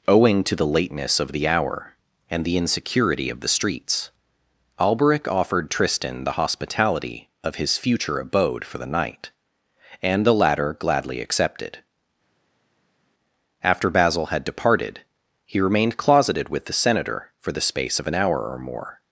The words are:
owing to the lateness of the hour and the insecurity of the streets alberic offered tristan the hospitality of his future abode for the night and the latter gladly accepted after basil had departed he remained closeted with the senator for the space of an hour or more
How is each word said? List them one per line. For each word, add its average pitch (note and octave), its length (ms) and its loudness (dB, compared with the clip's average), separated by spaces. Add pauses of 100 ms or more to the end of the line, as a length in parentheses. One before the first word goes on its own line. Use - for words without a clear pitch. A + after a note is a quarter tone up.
owing G#2 380 6
to - 100 0
the D#2+ 100 0
lateness D2+ 540 0
of C#2 120 -4
the D2 160 -2
hour D#2+ 460 -2 (360)
and E2+ 140 -4
the E2+ 140 -2
insecurity E2+ 720 0
of B1 120 -10
the - 60 -6
streets - 600 -2 (720)
alberic C#3+ 480 2
offered F2+ 420 0
tristan C2 540 -2
the C#2 100 -2
hospitality D2+ 920 -2 (160)
of D#2+ 120 -4
his - 220 -2
future A#2 400 -2
abode C2+ 480 0
for - 140 -12
the B1+ 80 -8
night D2 420 -4 (720)
and F#2+ 240 0
the A#2 80 6
latter D2+ 460 2
gladly C2+ 420 -2
accepted - 560 -4 (1800)
after F#2 300 2
basil E2+ 360 2
had D2 180 -4
departed - 560 0 (440)
he - 140 -4
remained G#2+ 380 2
closeted A2+ 520 2
with D2 180 -6
the - 60 -8
senator E2 540 -2 (140)
for F2 100 -6
the D2+ 100 -6
space - 380 -2
of C#2 100 -6
an D#2 60 -4
hour F2 280 0
or B1+ 180 -8
more B1 400 -12 (120)